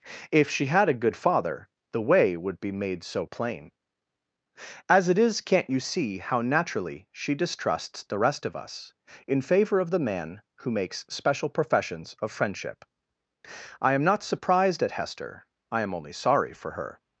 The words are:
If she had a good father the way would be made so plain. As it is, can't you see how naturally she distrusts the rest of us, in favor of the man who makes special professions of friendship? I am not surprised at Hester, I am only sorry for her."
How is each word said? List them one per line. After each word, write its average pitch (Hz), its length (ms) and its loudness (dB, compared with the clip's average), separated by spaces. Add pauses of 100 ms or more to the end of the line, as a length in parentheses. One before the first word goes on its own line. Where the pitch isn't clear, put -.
(300)
If 151 180 6
she - 160 0
had 175 240 4
a 135 60 2
good 113 200 2
father 87 540 0 (220)
the 117 100 -2
way 117 340 6
would 87 240 -4
be 101 120 -4
made 98 320 -4
so - 240 -6
plain. 90 420 -8 (1200)
As 180 180 8
it 180 120 4
is, 226 220 2
can't - 280 2
you 131 100 0
see 117 380 -4
how 117 240 -2
naturally 120 720 -2
she - 240 -4
distrusts - 680 -4
the - 160 -6
rest 123 260 0
of 92 120 -6
us, - 380 -14 (340)
in 135 160 2
favor 202 360 4
of 170 120 0
the 185 80 2
man 95 420 -4 (140)
who - 160 -6
makes 101 360 -4
special - 420 -2
professions 98 680 -2
of 113 120 -4
friendship? - 520 -6 (960)
I 131 140 2
am 139 100 2
not 196 200 2
surprised 185 580 2
at 107 120 0
Hester, 76 520 -8 (260)
I 113 120 0
am 98 100 -4
only 73 200 -8
sorry 120 400 0
for - 180 -10
her." - 280 -8 (220)